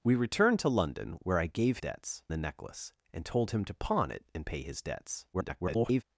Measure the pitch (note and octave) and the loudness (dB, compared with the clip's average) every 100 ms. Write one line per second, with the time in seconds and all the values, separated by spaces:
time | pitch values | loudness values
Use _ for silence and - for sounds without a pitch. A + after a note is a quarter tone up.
0 | A#2 B2 A#2+ - A3 A3 D#3+ A2+ D#2+ B1 | 4 4 2 4 4 6 4 2 2 -2
1 | G#1+ - F#2 F2+ E2 - A#2+ B2 D2 - | -8 -4 2 2 2 2 2 2 -4 -6
2 | - - - D#2+ D#2 - - - - _ | -10 -12 -6 -4 -4 -6 -14 -12 -14 _
3 | _ - - B2 A2+ A2 F#2+ - - G#3+ | _ -10 -2 0 0 0 -4 -6 -2 0
4 | D2+ - _ - - D2 C#2 C2+ - - | 0 -4 _ -8 -6 -6 -6 -8 -8 -8
5 | - - - F#2 F2 - F2+ F#2+ A#2 B2+ | -8 -12 -4 -4 -4 -4 -2 0 2 0
6 | - | 0